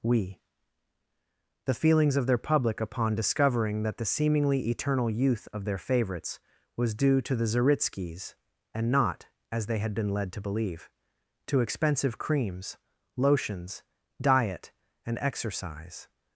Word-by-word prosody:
We 110 -6 0 1.3
the 130 -2 +1
feelings 155 -1 +4
of 135 - +2
their 125 -2 +3
public 120 -8 +1
upon 110 0 -1
discovering 110 -2 +2
that 110 -1 -3
the 115 - -4
seemingly 145 -1 +2
eternal 125 -1 0
youth 120 +1 0
of 105 -1 -6
their 100 -1 -2
favorites 95 -5 -2 0.4
was 120 -3 0
due 135 +3 +4
to 130 - -2
the 115 -1 0
Zeritskys 110 - 0 0.4
and 115 +1 -1
not, 140 +1 +1 0.2
as 115 -3 -2
they 115 - -1
had 110 0 -2
been 105 -1 -1
led 100 -2 -3
to 105 - -7
believe, 100 -4 -4 0.6
to 135 - +2
expensive 135 +1 +1
creams, 100 - -2 0.4
lotions, 105 -10 0 0.4
diet 130 -9 +2 0.3
and 115 0 -3
exercise. 90 - -5
115 Hz, 135 wpm, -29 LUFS, 105-135 Hz, 1.3 s, feelings